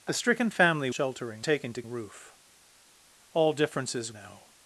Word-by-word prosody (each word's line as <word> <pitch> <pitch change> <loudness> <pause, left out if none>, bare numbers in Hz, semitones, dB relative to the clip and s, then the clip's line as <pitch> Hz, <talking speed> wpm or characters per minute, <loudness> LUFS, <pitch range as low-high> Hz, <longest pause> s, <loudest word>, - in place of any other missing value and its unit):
The - - -1
stricken 240 -1 +2
family 165 -8 +4
sheltering 120 -4 -4
taken 140 -5 0
to 125 - -8
Roof. 115 -5 -12 1.0
All 160 -2 +4
differences 135 -6 -2
now. 105 -2 -19
130 Hz, 130 wpm, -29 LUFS, 115-155 Hz, 1.0 s, family